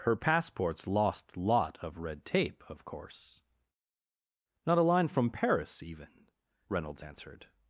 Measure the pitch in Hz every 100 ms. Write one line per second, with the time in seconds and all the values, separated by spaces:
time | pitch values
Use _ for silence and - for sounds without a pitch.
0 | - 113 - 165 - - 87 80 98 101
1 | 104 - - 92 95 120 78 - 82 85
2 | 82 76 - 190 165 - - 76 - 73
3 | - - - - _ _ _ _ _ _
4 | _ _ _ _ _ _ 160 170 170 180
5 | 160 - 120 - 240 127 76 - 85 78
6 | 71 _ _ _ _ _ _ 90 78 73
7 | 76 71 - - - _